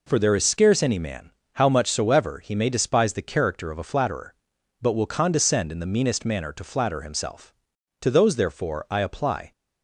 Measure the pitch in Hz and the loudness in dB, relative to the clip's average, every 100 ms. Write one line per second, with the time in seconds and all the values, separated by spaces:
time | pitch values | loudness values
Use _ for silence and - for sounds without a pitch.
0 | - 127 104 101 - - 214 196 143 98 | 0 2 2 2 0 4 4 6 2 -2
1 | 76 64 - _ _ - 139 127 117 - | -6 -10 -16 _ _ 2 4 4 2 0
2 | 107 147 85 69 - 104 117 123 - 123 | 2 2 2 -12 -6 -2 -2 -2 0 2
3 | 113 - - 156 113 - 82 78 80 139 | 0 -2 -4 0 0 -2 -10 -8 -4 -2
4 | 123 73 - _ _ _ _ _ 123 110 | -2 -4 -12 _ _ _ _ _ -2 0
5 | 107 - 170 156 - 135 80 82 87 107 | -2 0 0 2 2 0 -2 -6 -4 0
6 | 127 - 117 104 78 73 - 135 113 78 | 0 -2 -4 -4 -6 -12 -8 -4 -2 -4
7 | 73 76 64 - - _ _ _ _ _ | -8 -8 -8 -12 -20 _ _ _ _ _
8 | 131 131 214 123 90 - 85 76 - 101 | 2 4 4 2 -2 -2 -6 -6 -4 -4
9 | 95 - 143 98 - _ _ _ | -4 -2 -4 -4 -8 _ _ _